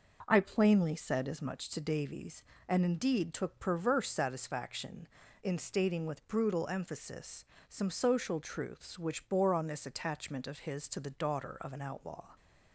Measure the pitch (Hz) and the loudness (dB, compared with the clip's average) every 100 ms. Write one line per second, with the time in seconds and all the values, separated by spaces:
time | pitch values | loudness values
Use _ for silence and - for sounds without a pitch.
0 | _ _ - 208 190 - 214 208 170 156 | _ _ 6 6 6 6 8 8 6 0
1 | - 131 135 147 135 - - 156 151 156 | 0 0 0 -4 -6 -6 -6 -4 -2 0
2 | 139 143 - - - - - 180 180 170 | -2 -6 -10 -14 -20 -20 0 2 4 2
3 | 262 247 170 - 190 - - 170 202 269 | 2 2 0 -2 -4 -2 -2 2 2 2
4 | - - 135 127 - 127 123 - - - | 0 0 0 -2 -4 -4 -4 -10 -10 -12
5 | 165 - - - - 170 - 196 185 170 | -16 -20 -20 -6 -4 -2 -2 0 2 0
6 | 160 147 - 214 220 180 - 190 175 147 | -2 -6 -2 2 2 2 0 -4 -4 -8
7 | - - - - - - - - 196 - | -8 -12 -12 -16 -18 -20 -20 -4 -2 2
8 | 247 247 - 165 - - - - - - | 4 4 2 -4 -4 -6 -6 -8 -16 -4
9 | 160 151 - 185 190 170 160 147 131 - | -4 -4 0 4 4 4 0 -6 -8 -6
10 | 165 151 - 139 135 147 - 143 - 139 | -4 -4 -6 -6 -6 -8 -6 -6 -6 -8
11 | 139 139 151 143 127 - 143 135 139 135 | -8 -4 -2 -2 -4 -8 -8 -8 -8 -8
12 | - - - - - _ _ | -10 -12 -14 -20 -20 _ _